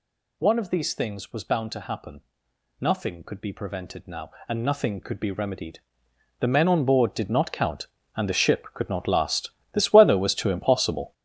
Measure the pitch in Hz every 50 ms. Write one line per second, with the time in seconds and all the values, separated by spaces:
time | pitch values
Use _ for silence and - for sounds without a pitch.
0 | _ _ _ _ _ _ _ _ 151 196 226 233 202 180 - 170 147 - - -
1 | 127 107 101 98 - - - 110 - _ 127 113 113 110 - 107 - - 110 -
2 | - 76 73 73 _ _ _ _ _ _ _ _ _ _ _ _ 123 147 185 -
3 | - 107 87 85 85 - 104 98 - 104 98 - 104 92 98 92 92 87 - 90
4 | - 98 87 82 78 - - - - - 117 117 117 139 143 - - 120 101 98
5 | - - 113 - - 101 95 101 104 101 95 - - 80 80 - _ _ _ _
6 | _ _ _ _ _ _ _ _ 131 123 127 143 165 185 180 165 135 127 135 131
7 | 120 107 - - 107 - 113 131 165 - - - - 85 71 - - _ _ _
8 | _ _ _ - 107 92 92 - - - 127 - - - _ - 95 - 101 90
9 | - - 92 82 78 - - - - - _ _ _ _ - 208 196 - - 214
10 | 214 156 107 95 95 98 - - - 107 92 87 - - 127 - - - 80 73
11 | 69 - _ _